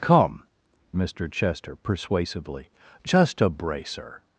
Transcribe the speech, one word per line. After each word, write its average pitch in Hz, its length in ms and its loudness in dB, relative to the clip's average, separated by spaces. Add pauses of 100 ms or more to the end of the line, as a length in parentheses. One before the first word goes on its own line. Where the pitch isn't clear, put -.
"Come," 110 440 4 (500)
Mister 90 320 -2
Chester - 480 -4
persuasively, 87 960 -4 (320)
"Just - 360 2
a 101 100 4
bracer!" 76 720 -8 (140)